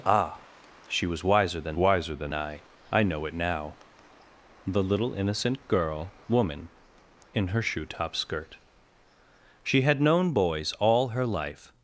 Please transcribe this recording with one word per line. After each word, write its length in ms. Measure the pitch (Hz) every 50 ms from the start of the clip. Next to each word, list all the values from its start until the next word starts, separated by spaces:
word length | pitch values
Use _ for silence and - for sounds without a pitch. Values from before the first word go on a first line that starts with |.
| -
Ah, 340 | 95 104 104 90 78 - - - - - - - - - - - -
she 160 | - - -
was 180 | 87 85 80 -
wiser 380 | 90 101 104 98 85 87 82
than 160 | 76 80 78
wiser 400 | 82 90 98 98 90 78 80 78
than 180 | 71 76 71
I 280 | 69 76 76 76 76 73 - - - - - -
I 120 | - 110
know 240 | 107 95 80 76 76
it 80 | 76
now 400 | 80 85 85 87 85 78 76 76 76 - - - - - - - - - - - - - - - - - -
the 200 | 98 92 101 95
little 280 | 95 101 98 113 127
innocent 460 | - 98 98 101 104 - - 123 127 - -
girl 440 | - 110 92 85 78 78 76 82 98 - - - -
woman 400 | 113 123 110 82 71 78 - - _ _ _ _ _ - _ _ _ _ - _ -
in 140 | 113 98 87
her 120 | 98 -
shoe 240 | - - - 80 78
top 300 | 76 - - 82 82 -
skirt. 420 | - - - - 78 78 - - - _ _ _ _ _ _ _ _ _ _ _ _ _ _ _ _ _ _ _ _
She 200 | _ - 135 135
had 180 | 127 147 147 135
known 320 | 147 151 160 175 185 180
boys 400 | 143 110 92 85 80 78 78 - - -
all 300 | 104 110 113 120 135 120
her 180 | 113 127 127
life. 440 | 120 101 82 73 73 71 - - - _ _